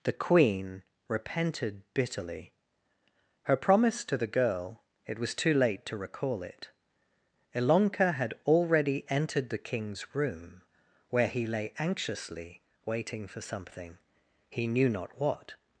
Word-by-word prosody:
The - - 0
queen 95 - +4 0.3
repented 110 -3 -3
bitterly 115 -10 -4 0.9
her 135 - +4
promise 225 - +4
to 135 - -1
the 115 -2 -2
girl, 115 -3 0 0.2
it 110 +1 -7
was 120 - -3
too 160 - +3
late 125 -8 +2
to 110 - -5
recall 110 +3 -4
it; 90 - -12 0.8
Ilonka 180 +9 +4
had 130 -4 -2
already 155 -3 +4
entered 140 -2 0
the - - -3
king's 105 -3 -7
room, 90 - -4 0.5
where 120 -1 +3
he 115 +2 -2
lay 110 -1 -4
anxiously 105 - -5 0.2
waiting 110 -1 -5
for 110 - -12
something, 90 -5 -10 0.5
he 120 -1 -3
knew 125 +3 +4
not 95 -6 -6
what. - - -2
120 Hz, 130 wpm, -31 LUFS, 105-145 Hz, 0.9 s, queen